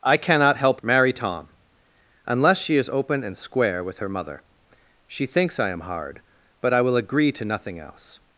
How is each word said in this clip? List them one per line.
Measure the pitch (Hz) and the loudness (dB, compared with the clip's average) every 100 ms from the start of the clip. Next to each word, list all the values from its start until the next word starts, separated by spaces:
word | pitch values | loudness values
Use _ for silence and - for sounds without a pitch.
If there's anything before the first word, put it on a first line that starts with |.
I | 131 156 | 4 2
cannot | - 156 143 143 | 4 4 4 4
help | 139 131 | 0 0
marry | 110 131 131 | 2 4 4
Tom | 123 107 85 76 _ _ _ _ _ _ _ - | 0 -6 -6 -12 _ _ _ _ _ _ _ -4
unless | 123 151 190 | 2 2 2
she | - 147 | 2 0
is | 123 | 2
open | 135 135 143 | -4 -2 -4
and | 117 92 | -4 -12
square | - 131 113 90 | -6 0 0 0
with | 90 92 | -6 -6
her | 98 | -6
mother. | 95 78 69 _ _ _ _ _ _ _ | -6 -8 -12 _ _ _ _ _ _ _
She | - 135 | -6 -2
thinks | 180 180 - | 0 0 -2
I | 101 | -4
am | 87 | -4
hard, | 85 85 71 - _ _ _ _ | -8 -8 -8 -14 _ _ _ _
but | 127 | 0
I | 123 | 2
will | 123 123 | 4 2
agree | 104 139 151 | 0 0 0
to | - 107 | 0 -6
nothing | 107 - 87 | -6 -6 -12
else. | 73 - - - _ | -16 -18 -20 -20 _